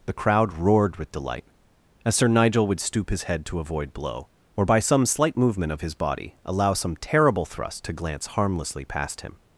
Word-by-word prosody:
The - - -5
crowd 105 -2 +2
roared 100 +3 +3
with 80 - -10
delight 65 -5 -7 0.6
as 115 - +3
Sir 125 - +5
Nigel 115 -1 +5
would 100 -4 -1
stoop 105 -5 -2
his 100 -4 -3
head 85 -3 -4
to 85 - -5
avoid 75 -4 -6
blow, - - -8 0.3
or 100 - +2
by 110 +2 +5
some 135 +3 +4
slight 155 +3 +2
movement 100 -11 +1
of 75 - -8
his 85 -2 -6
body - - -5
allow 100 +1 +1
some 90 -4 -2
terrible 145 - +3
thrust - - -9
to - - -6
glance 80 -4 -6
harmlessly 90 -9 -3
past - - -6
him. - - -15
100 Hz, 200 wpm, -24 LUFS, 80-115 Hz, 0.6 s, Sir